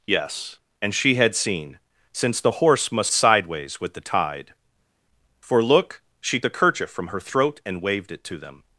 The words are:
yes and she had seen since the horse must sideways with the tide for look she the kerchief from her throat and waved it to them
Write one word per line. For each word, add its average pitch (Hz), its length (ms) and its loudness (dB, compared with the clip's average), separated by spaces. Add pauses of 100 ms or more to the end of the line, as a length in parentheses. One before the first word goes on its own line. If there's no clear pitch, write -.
yes - 520 -4 (240)
and 101 140 -4
she 131 200 2
had 117 200 2
seen 78 420 -4 (340)
since - 300 -2
the 120 100 4
horse 156 400 2
must 110 200 -2
sideways 82 720 2
with 87 120 -6
the 85 80 -14
tide 76 500 -4 (880)
for 120 220 2
look 143 400 2 (200)
she - 180 -4
the 123 100 -4
kerchief 165 400 0
from 87 180 -8
her 95 120 -8
throat 143 460 -2
and 92 160 -8
waved 98 300 -2
it 80 120 -14
to 87 140 -10
them 69 260 -18 (140)